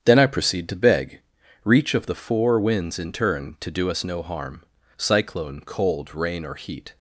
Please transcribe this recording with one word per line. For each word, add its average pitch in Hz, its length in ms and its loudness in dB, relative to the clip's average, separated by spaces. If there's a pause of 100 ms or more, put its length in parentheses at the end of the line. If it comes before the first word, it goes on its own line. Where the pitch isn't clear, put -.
"Then 120 140 8
I 139 60 8
proceed 90 440 -2
to 98 60 -6
beg 90 460 2 (420)
reach 127 300 4
of 113 140 -2
the - 80 -4
Four 117 440 0
Winds 101 380 0
in 82 140 -8
turn 78 480 -4
to - 100 -8
do 90 200 -2
us 85 140 -4
no 87 180 -6
harm 78 420 -10 (340)
cyclone, 82 680 0
cold, 80 500 -2
rain 85 300 -4
or 67 100 -10
heat. - 380 -12 (240)